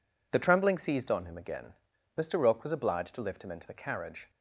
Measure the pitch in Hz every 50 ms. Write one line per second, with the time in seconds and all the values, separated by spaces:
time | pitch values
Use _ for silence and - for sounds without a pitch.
0 | _ _ _ _ _ _ - 127 - 180 180 185 190 202 190 165 - - 147 135
1 | 123 - 113 90 87 85 82 87 85 - 78 64 58 55 - _ _ _ _ _
2 | _ _ _ - 160 165 - 180 135 113 110 113 - 147 160 143 120 104 87 87
3 | 87 - - - 110 98 90 - - 95 85 85 - - - - - 143 123 98
4 | 82 85 - - - _ _ _